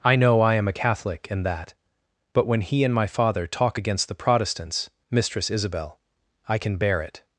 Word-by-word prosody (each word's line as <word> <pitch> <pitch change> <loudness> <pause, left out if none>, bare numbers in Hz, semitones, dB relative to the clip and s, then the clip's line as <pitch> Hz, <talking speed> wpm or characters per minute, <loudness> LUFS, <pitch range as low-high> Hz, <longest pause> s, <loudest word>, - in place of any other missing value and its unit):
I 125 0 +7
know 120 -3 +6
I 110 0 +5
am 105 -2 +1
a 100 - 0
Catholic 95 - -2
and 95 -2 -3
that; 85 -3 -5 0.6
but - - +3
when 115 -2 +2
he 140 +8 +1
and 130 -2 +2
my 110 -2 +2
father 105 -5 0
talk 120 +5 0
against 105 -2 -1
the - - -7
Protestants, 100 -9 0 0.2
Mistress - - 0
Isabel, 90 -8 -4 0.5
I 110 0 +1
can 105 -2 -3
bear 95 -3 +1
it. 80 - -12
105 Hz, 195 wpm, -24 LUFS, 95-115 Hz, 0.6 s, I